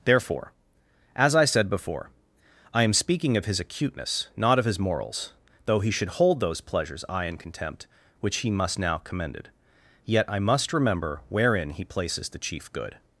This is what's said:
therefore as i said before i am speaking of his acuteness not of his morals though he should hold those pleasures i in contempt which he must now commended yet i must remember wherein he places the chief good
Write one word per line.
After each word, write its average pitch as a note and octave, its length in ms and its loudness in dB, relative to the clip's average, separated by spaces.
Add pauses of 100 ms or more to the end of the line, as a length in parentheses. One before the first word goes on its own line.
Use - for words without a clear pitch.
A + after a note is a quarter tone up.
therefore A#2+ 480 2 (600)
as C#3 200 4
i D#3+ 100 8
said G#2+ 240 2
before F2+ 400 -4 (640)
i A#2 100 4
am G#2+ 100 4
speaking D#3+ 420 2
of G2+ 100 2
his F#2+ 140 -2
acuteness - 680 -4 (100)
not A#2 200 4
of B2 80 0
his G#2+ 140 0
morals D#2+ 540 -4 (320)
though A2 140 2
he G#2+ 120 0
should G2+ 180 -2
hold F3 300 4
those E2+ 220 -2
pleasures D#2 460 -4
i F#2 180 -4
in E2+ 120 -6
contempt - 500 -10 (320)
which - 180 -2
he A#2 140 0
must F#2+ 280 0
now E2+ 180 0
commended D#2+ 520 -8 (560)
yet A2 220 2
i G2+ 120 -2
must A2+ 340 2
remember F2+ 560 0
wherein G2+ 420 0
he E2 120 -8
places - 460 -6
the - 100 -12
chief - 320 -10
good A1+ 260 -10 (220)